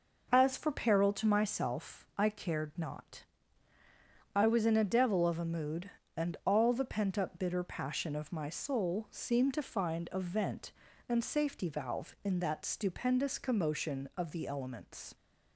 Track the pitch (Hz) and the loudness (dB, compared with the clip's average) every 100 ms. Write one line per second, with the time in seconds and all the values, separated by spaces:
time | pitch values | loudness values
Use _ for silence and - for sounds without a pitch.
0 | _ _ _ 254 262 - 311 - 233 202 | _ _ _ 6 6 4 -4 0 4 6
1 | 202 202 220 208 214 - 131 127 - - | 4 4 2 2 2 -2 -2 -2 -8 -18
2 | - - 214 - - 156 151 - 151 - | -10 0 0 0 -4 -2 -4 -6 -6 -8
3 | _ - - _ _ _ _ _ - - | _ -20 -20 _ _ _ _ _ -20 -20
4 | - - _ 202 220 233 220 220 202 233 | -20 -20 _ 2 4 4 4 4 4 2
5 | 254 190 170 165 165 165 151 160 196 - | 4 4 2 2 -2 -2 -2 -4 -8 -18
6 | _ - 170 170 - 208 233 240 254 - | _ -4 -4 -2 2 4 4 2 -2 0
7 | 196 190 185 - 180 180 180 - 143 139 | 0 0 -2 -2 -2 -2 -4 -4 -4 -4
8 | 160 147 151 165 151 - - 262 175 190 | -4 -4 -4 -6 -6 -6 -2 0 0 -2
9 | 220 - - 240 269 285 - 214 175 165 | -6 -12 0 2 4 0 -4 -2 0 -2
10 | 170 190 180 196 175 110 - _ - - | -4 -4 -2 -2 -2 -4 -10 _ -20 -20
11 | - 240 - 302 294 - 175 143 127 90 | -2 -2 0 0 -2 -2 -4 -4 -4 -4
12 | - - 202 180 165 156 - - 202 - | -6 -8 -2 0 0 -2 -6 -2 -4 -2
13 | 254 254 269 - - 226 156 156 - 135 | 0 0 0 -4 -2 0 0 0 -4 -4
14 | 139 - 165 165 107 143 131 117 - - | -6 -6 -6 -4 -4 -4 -6 -8 -12 -16
15 | - - _ _ _ | -16 -18 _ _ _